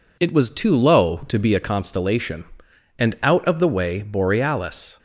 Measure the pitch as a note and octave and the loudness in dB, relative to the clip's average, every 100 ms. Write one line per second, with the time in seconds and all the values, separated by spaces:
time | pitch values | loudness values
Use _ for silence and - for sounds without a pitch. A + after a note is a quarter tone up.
0 | _ _ E3+ D#3+ A#2+ - A3+ C#3 C3+ D#3 | _ _ 0 2 2 0 2 4 6 6
1 | E2+ E2 - A2+ A2 F#2+ - G2+ F#2 F#2+ | 4 -2 -4 0 2 0 0 -4 -2 -4
2 | F#2 A#2 - D#2+ - - - _ _ - | -2 -2 -4 -10 -14 -20 -20 _ _ -2
3 | A#2 - C3+ F3+ - D#3+ F3 F#2+ F2 F2+ | -2 0 0 2 0 0 0 0 -2 -4
4 | G#2 G#2 F#2+ G#2+ C#3 C3 F2 - - - | -6 -2 0 0 0 -4 -6 -10 -14 -16